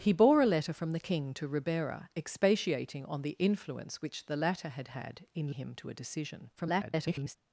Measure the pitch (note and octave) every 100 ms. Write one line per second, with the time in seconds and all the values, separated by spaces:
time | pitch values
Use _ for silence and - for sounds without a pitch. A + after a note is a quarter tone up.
0 | G#3 E3+ A#3 D4+ B3+ D#3+ D3+ D#3 E3 E3
1 | - E3+ C#3 C3 D3 D3 C#3+ E3 C#3+ -
2 | - - - - G3 G#3 - C3 B2+ C#3
3 | C3+ D3 C#3+ - F#3+ G#3 - B2 - -
4 | D#3 - - D3 D#3+ F#3 D#3+ B2+ B2+ C3
5 | - - - E3+ D3 B2+ B2+ B2 - -
6 | B2 - D3+ - A#2 - E3 F3+ - D#3+
7 | D#3+ D#3 C#3 - _